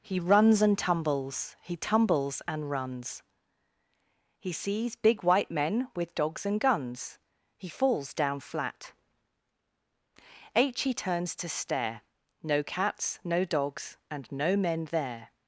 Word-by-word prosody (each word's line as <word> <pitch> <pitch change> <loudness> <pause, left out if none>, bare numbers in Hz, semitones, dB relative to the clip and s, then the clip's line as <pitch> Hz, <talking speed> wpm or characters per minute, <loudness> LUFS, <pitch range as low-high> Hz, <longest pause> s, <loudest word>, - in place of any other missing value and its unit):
He 190 -2 -3
runs 205 +4 +7
and 210 -1 +5
tumbles, 150 -7 -1
he 175 - -6
tumbles 155 -9 +2
and 150 -2 -4
runs. 130 -3 -5 1.2
He 185 - -5
sees 210 +7 -3
big 220 -2 +3
white 180 +2 +4
men 170 - 0
with 170 -1 -4
dogs 155 +5 -2
and 205 +1 0
guns. 130 - 0 0.4
He 185 - -10
falls 205 - 0
down 140 -2 0
flat. - - -6 1.6
h 255 +3 +3
H)e 260 - +2
turns 175 -5 -2
to 170 - -6
stare, 115 -7 -2 0.4
No 150 -2 +1
cats, 190 +7 -2
no 175 +1 +1
dogs, 145 -6 -3
and 145 -6 -9
no 150 +7 +1
men 165 -5 0
there. 130 -8 -4
170 Hz, 130 wpm, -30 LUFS, 145-205 Hz, 1.6 s, runs